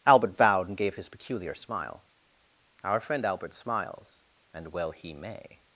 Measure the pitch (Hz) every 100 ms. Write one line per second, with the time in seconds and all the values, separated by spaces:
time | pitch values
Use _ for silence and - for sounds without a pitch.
0 | - 131 107 92 113 95 90 101 101 -
1 | 95 - - 120 87 80 - 104 71 -
2 | _ _ _ _ _ _ _ _ 95 110
3 | - 147 107 92 82 - 120 110 - -
4 | - - _ _ _ 82 80 87 82 -
5 | 85 73 95 - - 73 _